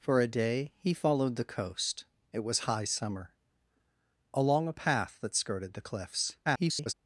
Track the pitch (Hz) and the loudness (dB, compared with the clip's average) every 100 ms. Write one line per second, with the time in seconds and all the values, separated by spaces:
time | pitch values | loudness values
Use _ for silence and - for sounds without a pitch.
0 | - 131 120 117 113 123 143 _ 185 170 | 4 4 4 2 2 0 -4 _ -2 2
1 | 156 143 135 117 - - 92 - - - | 2 4 2 0 -4 -4 -4 -2 -4 -4
2 | - _ _ 110 110 117 - 110 101 - | -12 _ _ -6 -2 -2 0 -2 -2 -2
3 | 107 95 90 _ _ _ _ _ _ _ | -4 -4 -10 _ _ _ _ _ _ _
4 | _ _ _ - 135 147 165 156 - 127 | _ _ _ 0 4 4 2 -2 2 2
5 | 90 - 110 - - 98 95 95 - 104 | 0 -4 -4 -4 -2 -4 -6 -10 -8 -8
6 | 90 - - - - 135 170 - 143 - | -6 -6 -6 -2 0 2 0 0 -6 -6